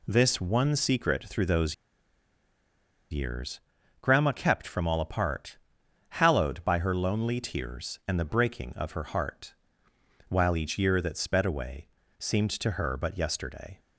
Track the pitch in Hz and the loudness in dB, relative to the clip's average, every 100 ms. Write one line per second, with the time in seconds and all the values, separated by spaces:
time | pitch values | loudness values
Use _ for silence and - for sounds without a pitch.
0 | - 107 127 - 87 113 143 147 - 127 | 2 4 4 0 0 2 2 0 0 0
1 | - 67 - - 90 82 80 - _ _ | 2 -2 -2 -2 2 2 2 -4 _ _
2 | _ _ _ _ _ _ _ _ _ _ | _ _ _ _ _ _ _ _ _ _
3 | _ 76 64 60 - - _ _ _ _ | _ -4 -4 -6 -8 -12 _ _ _ _
4 | - 135 147 131 170 - - - 85 82 | 4 6 4 0 0 0 -2 -2 0 0
5 | 78 - 85 - - - _ _ _ _ | 0 -2 -2 -2 -10 -20 _ _ _ _
6 | _ - 165 131 73 67 95 87 92 92 | _ 4 4 6 2 0 0 0 0 0
7 | 92 107 117 120 - - 62 62 - - | 0 -2 -2 -4 -6 -6 -6 -10 -12 -10
8 | - 90 78 113 120 - 62 - 80 - | -2 -2 2 2 0 -2 -10 -6 -6 -6
9 | 78 92 73 - - _ _ _ _ _ | -4 -4 -4 -8 -20 _ _ _ _ _
10 | _ _ _ 90 87 85 78 - 95 92 | _ _ _ 2 4 2 -2 0 2 4
11 | 82 - - 95 95 71 64 67 - _ | 0 -4 0 0 0 -2 -8 -10 -16 _
12 | _ _ - 107 104 - 117 87 78 69 | _ _ -2 0 0 0 -4 -2 -4 -2
13 | 82 85 80 - 65 - - 95 _ | -4 -2 -4 -4 -8 -10 -16 -18 _